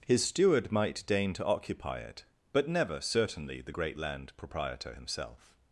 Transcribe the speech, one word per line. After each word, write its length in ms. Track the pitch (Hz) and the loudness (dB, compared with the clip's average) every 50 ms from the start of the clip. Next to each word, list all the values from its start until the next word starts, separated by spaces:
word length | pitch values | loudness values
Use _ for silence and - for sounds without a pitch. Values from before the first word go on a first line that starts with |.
| - | 4
His 200 | - 127 113 - | 4 4 4 4
steward 460 | - - - 190 196 160 123 - - | 0 2 4 6 6 6 4 2 2
might 340 | 107 107 107 - - - - | 2 2 2 2 -2 -6 0
deign 280 | - 104 98 98 95 87 | 2 2 2 2 0 -2
to 120 | - - | 0 2
occupy 540 | - 107 - - - 95 - - 71 64 62 | 2 2 2 0 -6 -6 -4 -4 -6 -6 -6
it, 260 | 57 55 - - - _ _ _ _ _ - | -8 -10 -14 -16 -20 _ _ _ _ _ 2
but 140 | 139 147 | 2 2
never, 320 | 151 170 175 147 92 78 69 | 2 2 0 0 0 -2 -6
certainly, 600 | - - - 113 110 - - - 76 67 67 64 | -4 2 4 4 4 4 0 -8 -8 -8 -8 -10
the 100 | 64 - | -10 -8
great 280 | 73 87 82 78 - | -4 -2 -2 -2 -2
land 360 | 73 78 76 71 67 69 69 _ | -4 -4 -4 -4 -6 -10 -14 _
proprietor 580 | - - 71 - 80 71 67 62 - - 64 57 | -16 -14 -8 -4 -4 -4 -4 -6 -8 -10 -12 -12
himself. 640 | 64 64 - - - 69 58 58 - - - _ _ _ _ | -12 -10 -10 -8 -8 -8 -10 -12 -20 -20 -20 _ _ _ _